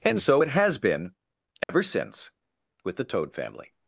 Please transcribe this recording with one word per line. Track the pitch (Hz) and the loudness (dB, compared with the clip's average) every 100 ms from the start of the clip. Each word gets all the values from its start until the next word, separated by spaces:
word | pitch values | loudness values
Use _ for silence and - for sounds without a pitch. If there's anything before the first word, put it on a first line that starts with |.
And | 220 220 | 0 2
so | - 139 | 4 4
it | 156 | 4
has | 147 202 120 | 4 2 2
been | 104 73 90 _ _ _ _ _ | 0 0 -4 _ _ _ _ _
ever | - - | -2 0
since | - 87 55 - - _ _ _ _ _ | 0 -2 -4 -10 -14 _ _ _ _ _
with | 92 90 | -8 -6
the | |
Toad | 131 101 76 | -4 -4 -4
family. | - 57 55 - _ | -8 -10 -12 -20 _